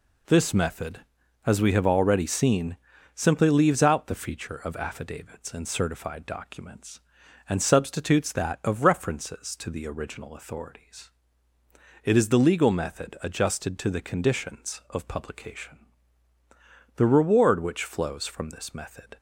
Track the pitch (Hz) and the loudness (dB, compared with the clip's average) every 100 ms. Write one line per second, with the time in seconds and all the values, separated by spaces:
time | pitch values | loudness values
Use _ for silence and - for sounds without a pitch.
0 | _ _ - 160 - 98 82 - 82 - | _ _ 4 4 4 0 0 -4 -12 -12
1 | _ _ _ _ - 101 104 104 95 92 | _ _ _ _ 0 2 4 4 4 4
2 | 95 101 80 - 139 98 82 85 _ _ | 4 2 0 0 2 2 -2 -8 _ _
3 | _ - 170 151 160 147 151 135 147 156 | _ -2 0 4 4 6 4 4 4 2
4 | - - - - - 78 - 80 - - | -2 -8 -8 -10 -12 -10 -8 -8 -10 -10
5 | 85 82 - - - 85 82 - 87 82 | -12 -12 -14 -16 -12 -10 -8 -2 -2 -4
6 | 78 76 - - - - 87 - - - | -10 -10 -10 -12 -12 -16 -16 -18 -20 -20
7 | _ _ - - - 98 - 139 135 - | _ _ -20 -20 -6 -2 4 4 2 -10
8 | - 147 - - 85 - - 107 151 175 | 2 2 2 -4 -4 -4 -4 2 2 2
9 | - 73 - - - - - 80 78 76 | -4 -8 -10 -14 -14 -12 -10 -8 -10 -8
10 | 73 - 73 78 - 80 - - _ - | -10 -12 -16 -18 -12 -12 -12 -18 _ -20
11 | - _ _ _ _ _ _ _ - - | -20 _ _ _ _ _ _ _ -20 -6
12 | - 113 110 123 139 185 135 90 80 - | 2 4 4 4 4 4 2 2 -4 -8
13 | - - 90 - 98 - - 92 107 90 | -14 -10 -10 -2 -2 0 -6 -4 -4 -4
14 | - 90 123 127 - - - - _ 90 | -6 -2 0 -2 -8 -12 -14 -14 _ -10
15 | - 87 - - - - - - _ _ | -8 -10 -10 -16 -16 -16 -18 -20 _ _
16 | _ _ _ _ _ _ _ - _ - | _ _ _ _ _ _ _ -20 _ 2
17 | 120 143 160 220 196 92 85 - - - | 6 6 6 4 6 4 -2 -6 -8 -4
18 | 78 71 - - 78 - - 80 78 - | -4 -4 -12 -10 -12 -12 -14 -14 -16 -20
19 | - - | -20 -20